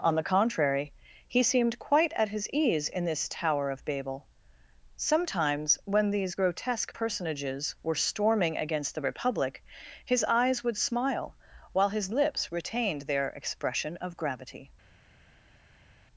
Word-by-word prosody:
On 165 -1 +4
the 160 - +1
contrary, 155 -8 +2 0.3
he 250 0 +3
seemed 240 -1 +3
quite 310 +5 +3
at 220 -6 +1
his 215 0 -4
ease 240 - +2
in 180 -1 -3
this 160 -3 -1
Tower 145 -4 0
of 135 0 -7
Babel. 135 -1 -5 0.7
Sometimes, 155 - +2
when 210 +1 +3
these 195 -2 -1
grotesque 195 +6 -1
personages 155 -11 -3
were 160 0 0
storming 205 -4 +2
against 155 -2 -2
the 150 -3 -4
Republic, 250 - -1 0.4
his 250 -3 +2
eyes 245 +2 +3
would 235 -3 -1
smile, 245 +5 -1 0.4
while 195 +1 +4
his 205 -2 -2
lips 285 - +1
retained 175 -2 -2
their 140 -1 0
expression 145 +3 -3
of 180 -1 -8
gravity. 140 -6 -6
185 Hz, 135 wpm, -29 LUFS, 150-230 Hz, 0.7 s, On